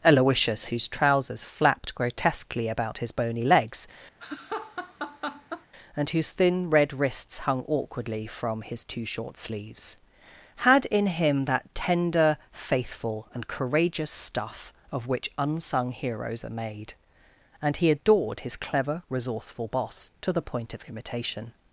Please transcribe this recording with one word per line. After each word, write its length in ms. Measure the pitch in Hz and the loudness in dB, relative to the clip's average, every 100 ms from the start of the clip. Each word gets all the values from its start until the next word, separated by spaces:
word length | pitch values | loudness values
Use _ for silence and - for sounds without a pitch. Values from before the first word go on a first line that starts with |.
Aloysius, 600 | 170 139 131 131 - 107 | 8 8 6 4 2 0
whose 220 | - 120 - | -2 0 -2
trousers 560 | - 143 139 131 117 | 2 4 4 2 -4
flapped 500 | - - 151 - - | -6 2 2 2 -8
grotesquely 720 | - 123 - 170 - - - 113 | -4 -4 2 4 4 2 -2 -2
about 320 | 110 110 - | -2 -4 -4
his 120 | 120 | -4
bony 320 | - 117 117 | -2 -2 0
legs, 440 | 123 170 113 - - - - _ - 294 - 427 - - 359 - 294 - 294 277 _ 320 _ - - - | 4 4 4 0 0 -4 -20 _ -16 -14 -8 -10 -8 -12 -14 -12 -12 -8 -10 -10 _ -16 _ -20 -12 -4
and 140 | 143 | -2
whose 200 | 160 156 | 0 0
thin 400 | - 180 180 175 | 2 2 2 2
red 280 | 151 147 135 | 4 4 0
wrists 420 | 139 - - - | 0 2 2 2
hung 240 | - 131 123 | 2 -2 0
awkwardly 600 | 147 - - 117 110 107 | -2 -2 -8 -6 -6 -8
from 340 | - 117 110 | -6 -4 -4
his 240 | - 120 | -6 -8
too 200 | - - | -6 -8
short 340 | 113 - 113 - | -6 -6 -6 -2
sleeves, 580 | - 107 107 - - - _ _ - - - - | -2 -2 -10 -2 -2 -2 _ _ -20 -20 -20 -2
had 280 | 247 269 - | 4 4 4
in 200 | 208 202 | 0 0
him 380 | 165 156 139 | 2 2 2
that 300 | 135 127 - | 0 -2 -2
tender, 600 | - - 175 175 165 156 151 - | -6 0 2 2 4 4 2 -8
faithful 760 | - - 131 117 - 117 107 - | -16 -2 -2 -2 -8 -6 -6 -8
and 140 | 127 - | -10 -10
courageous 640 | - 131 147 175 - 156 | -6 -2 2 0 0 -2
stuff 640 | - - - 107 - - _ - | 0 0 -2 -6 -12 -18 _ -8
of 160 | 131 120 | -8 -2
which 220 | 127 - - | -2 -2 -4
unsung 540 | 143 160 - 139 123 | -2 2 2 2 -2
heroes 520 | 120 127 110 120 117 | -4 -6 -4 -6 -6
are 60 | 117 | -6
made. 440 | 113 110 104 107 - _ _ _ _ _ _ | -8 -8 -10 -14 -16 _ _ _ _ _ _
And 140 | 151 143 | -2 2
he 140 | 170 | 2
adored 500 | 151 - 208 110 113 | 4 6 4 4 -4
his 160 | 123 - | -4 -4
clever, 460 | - 143 135 160 - | 0 -2 0 -6 -4
resourceful 600 | 127 123 110 - - 113 | -4 -2 -4 -8 -8 -4
boss 420 | 131 101 - - _ | -4 -4 -6 -8 _
to 120 | - | -2
the 80 | 170 | -2
point 320 | - 123 117 | -2 -6 -6
of 100 | - - | -12 -10
imitation. 640 | 110 - 120 117 - 117 _ _ | -12 -6 -6 -4 -6 -12 _ _